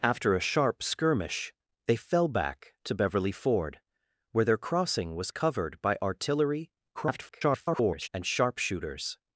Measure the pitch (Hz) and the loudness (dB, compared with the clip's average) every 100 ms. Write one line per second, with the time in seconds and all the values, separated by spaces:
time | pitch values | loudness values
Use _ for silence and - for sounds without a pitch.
0 | 120 123 110 92 - 156 135 - - - | 2 2 2 2 2 2 2 0 -6 -2
1 | 160 135 85 - - _ _ _ - 117 | 0 0 -2 -6 -10 _ _ _ -2 -2
2 | - 175 170 107 71 - - _ - 101 | 2 2 2 0 -2 -6 -20 _ -6 0
3 | 98 101 95 95 135 110 78 - _ _ | 2 2 0 0 2 2 0 -8 _ _
4 | _ _ _ 113 113 110 - 170 180 - | _ _ _ 2 4 2 2 0 0 -2
5 | 85 82 95 - 160 123 80 76 101 101 | -4 -4 -6 -2 0 0 -4 -2 0 0
6 | 98 92 - 147 147 151 165 _ _ - | -2 -2 -2 2 2 0 -6 _ _ -4
7 | 151 - - - 151 131 - 165 110 78 | -4 -4 -12 -2 0 2 0 2 2 0
8 | - 95 87 - 123 - - 90 78 71 | -6 -6 -4 0 0 0 -4 -4 -6 -8
9 | - - _ | -10 -12 _